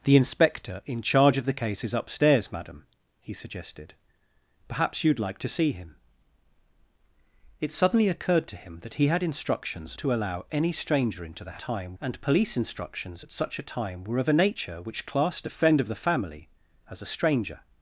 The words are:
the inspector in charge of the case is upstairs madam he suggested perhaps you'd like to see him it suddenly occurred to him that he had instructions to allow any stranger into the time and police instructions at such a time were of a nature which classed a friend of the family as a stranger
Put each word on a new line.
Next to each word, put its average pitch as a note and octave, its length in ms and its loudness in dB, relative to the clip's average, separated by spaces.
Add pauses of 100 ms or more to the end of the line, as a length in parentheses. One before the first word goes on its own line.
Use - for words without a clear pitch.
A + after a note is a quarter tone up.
the C#3 120 6
inspector B2+ 720 4
in A#2 160 -6
charge C#3 340 6
of B2 80 -4
the C3 80 0
case A2 300 -4
is G#2 100 -4
upstairs B2+ 580 2
madam D#2+ 340 -10 (360)
he G#2+ 120 -10
suggested - 600 -12 (720)
perhaps - 360 -4
you'd D3+ 160 4
like G2 200 -4
to B2 100 -4
see D#3 240 0
him E2+ 220 -12 (1600)
it D3+ 120 -2
suddenly G#3 360 4
occurred F3 400 2
to F#2+ 100 -14
him E2+ 220 -14
that - 160 -12
he C#3+ 120 4
had E3+ 140 2
instructions - 760 -4
to C3+ 140 0
allow G2 380 -2
any D#3+ 220 0
stranger A#2+ 520 0
into E2 200 -12
the F2+ 180 -12
time F#2 400 -6
and C3+ 220 -6
police F#3 340 2
instructions - 680 -6
at - 120 -12
such - 260 -4
a - 100 -10
time F#2+ 360 -6
were A#2 140 -2
of C3 100 0
a D3+ 100 6
nature B2 420 0
which A2 260 -8
classed D#3 400 -2
a - 40 -4
friend D#3 300 6
of A2 80 0
the A2 80 -4
family F#2+ 520 -2 (400)
as - 140 -12
a - 100 -6
stranger A#2+ 500 0 (180)